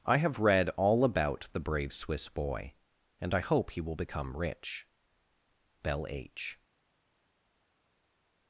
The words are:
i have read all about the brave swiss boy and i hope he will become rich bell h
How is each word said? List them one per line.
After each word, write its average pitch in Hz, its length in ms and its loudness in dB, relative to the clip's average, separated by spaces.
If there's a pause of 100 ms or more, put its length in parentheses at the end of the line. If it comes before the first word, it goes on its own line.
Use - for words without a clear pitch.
i 123 120 4
have 151 220 0
read 95 300 6
all 104 340 4
about 80 500 0
the 90 60 -4
brave 73 340 -2
swiss - 380 -4
boy 67 420 -4 (480)
and 90 140 -2
i 90 80 2
hope 131 320 0
he 87 100 -6
will 80 140 -4
become 69 420 -6
rich - 500 -6 (960)
bell 76 280 -2
h - 480 -10 (1900)